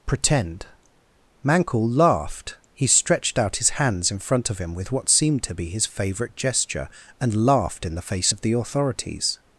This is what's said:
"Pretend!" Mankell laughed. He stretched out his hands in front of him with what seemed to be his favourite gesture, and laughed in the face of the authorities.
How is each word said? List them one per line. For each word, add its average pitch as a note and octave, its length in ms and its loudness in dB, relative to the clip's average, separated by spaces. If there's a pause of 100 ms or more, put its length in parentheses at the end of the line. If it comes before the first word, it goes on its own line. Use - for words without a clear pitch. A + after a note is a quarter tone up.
"Pretend!" G2+ 600 0 (760)
Mankell C#3 460 2
laughed. B2 680 2 (160)
He C3+ 140 0
stretched - 500 2
out G#2+ 200 0
his - 140 2
hands G#2 380 0
in G2 100 -4
front A#2+ 300 0
of G2 80 -2
him E2+ 160 -6
with F#2 180 -6
what C3 180 -2
seemed D3+ 340 4
to - 100 -8
be E2+ 160 -6
his G#2+ 160 -2
favourite G2+ 500 -4
gesture, - 540 -2 (300)
and A2 260 2
laughed B2 400 2
in E2 100 -4
the E2+ 60 -4
face - 320 -2
of G#2+ 100 -6
the A2 120 0
authorities. - 840 -4 (180)